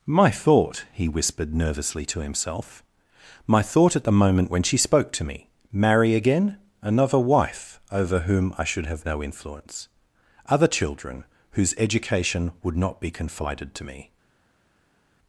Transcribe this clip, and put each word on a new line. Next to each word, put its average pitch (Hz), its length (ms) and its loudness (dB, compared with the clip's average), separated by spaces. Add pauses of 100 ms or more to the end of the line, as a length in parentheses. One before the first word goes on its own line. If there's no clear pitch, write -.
"My 160 240 4
thought!" 113 600 2
he 87 160 -2
whispered 78 460 -4
nervously 78 540 -2
to - 140 -6
himself. 76 640 -8 (640)
"My 110 160 4
thought 165 340 4
at 147 80 -2
the 113 80 0
moment 95 380 4
when 90 140 0
she - 140 0
spoke - 340 2
to - 120 -8
me! 71 280 -12 (200)
Marry 110 440 4
again? 151 420 0 (240)
Another 127 380 2
wife, 123 600 0 (120)
over 92 300 0
whom 92 360 0
I 85 60 -4
should 82 240 -4
have 78 180 -8
no 76 160 -4
influence! 73 680 -14 (580)
Other 143 200 2
children, 71 580 -6 (260)
whose 98 260 0
education 101 760 -2 (120)
would 85 140 -4
not 92 220 -2
be 85 120 -6
confided 73 640 -8
to - 80 -12
me! 67 300 -16 (1160)